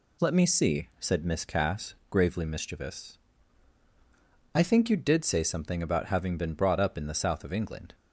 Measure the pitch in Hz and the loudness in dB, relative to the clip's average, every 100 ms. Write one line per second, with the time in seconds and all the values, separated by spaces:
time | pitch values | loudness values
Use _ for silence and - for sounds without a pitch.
0 | _ _ 139 175 180 - - 73 - _ | _ _ 2 4 4 4 2 0 -4 _
1 | - 85 85 80 - 82 76 95 - - | -2 -2 0 -4 -2 0 0 -2 -10 -18
2 | _ 101 90 - 80 78 - 78 71 - | _ 2 2 2 -4 -4 -8 -8 -10 -10
3 | - - _ _ _ _ _ _ _ _ | -18 -20 _ _ _ _ _ _ _ _
4 | _ _ _ _ _ 156 175 233 226 202 | _ _ _ _ _ 0 4 4 4 0
5 | 135 165 - 85 80 82 78 87 82 85 | 2 0 2 0 0 -4 -4 -4 0 -2
6 | - 92 90 85 82 78 95 85 98 - | 0 0 0 -2 -4 0 2 2 0 -2
7 | 76 78 92 78 71 98 107 - - - | -6 -2 -2 -2 -4 -4 -4 -8 -14 -20
8 | _ | _